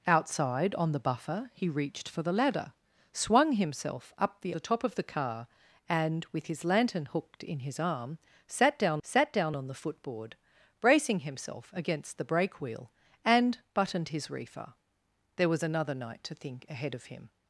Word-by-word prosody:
Outside 160 Hz, 0 st, +3 dB
on 165 Hz, -2 st, +1 dB
the 145 Hz, -, -1 dB
buffer, 155 Hz, -, -3 dB
he 185 Hz, -1 st, -2 dB
reached 145 Hz, -3 st, -4 dB
for 165 Hz, -, -4 dB
the 175 Hz, +1 st, 0 dB
ladder, 260 Hz, +6 st, +1 dB, 0.4 s
swung 270 Hz, +7 st, +6 dB
himself 155 Hz, -, -2 dB
up 200 Hz, 0 st, -1 dB
the 180 Hz, -3 st, -4 dB
the 165 Hz, -1 st, -5 dB
top 230 Hz, +8 st, 0 dB
of 255 Hz, -, -1 dB
the 195 Hz, -, -1 dB
car, 120 Hz, -5 st, -4 dB, 0.4 s
and, 160 Hz, -1 st, +1 dB
with 160 Hz, +1 st, -5 dB
his 165 Hz, 0 st, -6 dB
lantern 190 Hz, -, +3 dB
hooked 165 Hz, 0 st, -6 dB
in 155 Hz, -6 st, -6 dB
his 135 Hz, +1 st, -8 dB
arm, 160 Hz, -2 st, -3 dB, 0.3 s
sat 280 Hz, +4 st, +5 dB
down 170 Hz, -, +2 dB
sat 285 Hz, +3 st, +4 dB
down 175 Hz, -, +1 dB
on 135 Hz, -2 st, -6 dB
the 135 Hz, -, -8 dB
footboard, 135 Hz, -8 st, -9 dB, 0.4 s
bracing 245 Hz, -3 st, +6 dB
himself 135 Hz, -5 st, -9 dB
against 170 Hz, -3 st, -3 dB
the -, -, -4 dB
brake 170 Hz, +1 st, 0 dB
wheel, 120 Hz, -2 st, -8 dB, 0.3 s
and 240 Hz, +1 st, +6 dB, 0.2 s
buttoned 185 Hz, -6 st, 0 dB
his 155 Hz, -3 st, -5 dB
reefer 65 Hz, -3 st, -10 dB, 0.6 s
there 175 Hz, -2 st, +4 dB
was 165 Hz, -1 st, +1 dB
another 160 Hz, -2 st, -1 dB
night 120 Hz, -3 st, -10 dB
to 160 Hz, -, -7 dB
think 135 Hz, -4 st, -12 dB
ahead 145 Hz, -2 st, -6 dB
of 125 Hz, -, -10 dB
him. -, -, -16 dB
160 Hz, 180 wpm, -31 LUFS, 145-195 Hz, 0.6 s, swung